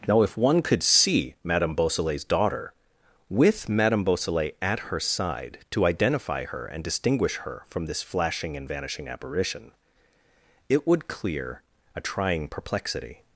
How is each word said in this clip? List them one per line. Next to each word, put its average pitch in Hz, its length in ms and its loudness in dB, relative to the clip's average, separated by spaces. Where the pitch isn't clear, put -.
Now, 110 160 8
if - 140 0
one 139 240 4
could 113 200 2
see - 600 2
Madame 85 320 2
Beausoleil's 80 480 0
daughter 101 500 0
with 131 400 2
Madame 107 340 4
Beausoleil 85 500 0
at 95 180 -2
her 82 100 -4
side 65 580 -4
to 101 140 2
identify 85 600 0
her - 180 -8
and 80 180 -10
distinguish 104 560 0
her - 300 -12
from 82 200 -6
this 76 140 -6
flashing 82 560 -4
and - 120 -10
vanishing 73 420 -8
apparition 123 640 -4
it 147 180 2
would 165 220 2
clear 69 540 -6
a - 60 -6
trying 87 460 0
perplexity. - 760 -8